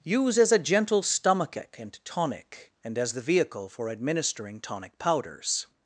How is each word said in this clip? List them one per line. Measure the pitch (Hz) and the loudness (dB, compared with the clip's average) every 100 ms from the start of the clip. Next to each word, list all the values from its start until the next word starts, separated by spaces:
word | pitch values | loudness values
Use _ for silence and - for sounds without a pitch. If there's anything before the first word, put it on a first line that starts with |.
Use | 156 240 262 226 | 0 2 4 4
as | 220 | 6
a | 220 | 6
gentle | 131 196 214 208 | 4 2 4 2
stomachic | 185 - 190 190 156 - - - | 2 2 2 2 0 -6 -12 -14
and | 110 - | -14 -14
tonic, | - - 160 98 - - - _ | -8 -2 -2 -4 -12 -20 -20 _
and | 117 113 | -6 -2
as | 123 | -2
the | 120 | -4
vehicle | 123 180 147 107 98 | 0 2 2 -4 -12
for | - 113 | -8 -8
administering | 110 131 165 151 - 104 107 | -4 -2 -2 -2 -6 -12 -12
tonic | - 101 90 _ | -10 -10 -12 _
powders. | 175 156 82 71 - - - _ | 0 0 -2 -10 -4 -4 -6 _